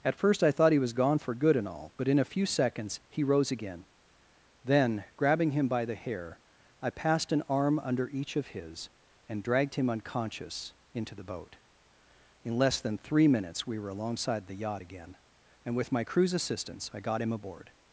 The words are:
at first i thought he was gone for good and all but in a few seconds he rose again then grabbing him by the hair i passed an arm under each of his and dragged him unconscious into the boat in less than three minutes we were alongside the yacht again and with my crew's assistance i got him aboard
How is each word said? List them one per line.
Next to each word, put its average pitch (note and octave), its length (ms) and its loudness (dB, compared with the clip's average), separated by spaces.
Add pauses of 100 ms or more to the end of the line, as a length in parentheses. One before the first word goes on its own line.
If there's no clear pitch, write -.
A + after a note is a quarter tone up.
at C#3 120 0
first G3+ 280 2
i D#3 80 6
thought D#3+ 200 6
he D3+ 80 6
was B2 140 0
gone C3+ 260 4
for B2 160 -4
good D3 200 4
and G#2 120 0
all E2 280 -10
but B2+ 120 -2
in C#3 120 4
a C3 60 2
few G3 200 -2
seconds A#2+ 600 -2
he - 160 -4
rose C#3 280 4
again G2 340 -8 (760)
then B2 400 4 (120)
grabbing D#3 360 2
him C#3 160 2
by A#2+ 180 0
the A2+ 100 -4
hair F#2 440 -8 (420)
i B2+ 80 -2
passed D#3+ 420 0
an D3 160 2
arm C#3+ 320 2
under B2+ 300 -2
each C#3 260 -6
of C#3+ 120 -2
his E2 420 -12 (400)
and G#2 140 -6
dragged C3+ 320 0
him C3 140 0
unconscious A2 840 -6 (200)
into A2 220 -8
the G2 80 -14
boat F#2 340 -12 (840)
in A#2 140 -2
less C3+ 220 4
than G#2+ 180 -4
three D3+ 300 4
minutes G2+ 400 2
we A2+ 100 -4
were G2+ 120 -6
alongside A2 580 -4
the G2 80 -10
yacht G#2 260 -6
again F2 380 -14 (480)
and A#2+ 100 -4
with B2 180 -2
my A#2+ 120 0
crew's F3+ 280 2
assistance - 600 -6
i G#2 80 -10
got A2+ 200 -2
him A2+ 120 0
aboard G2+ 380 -10 (220)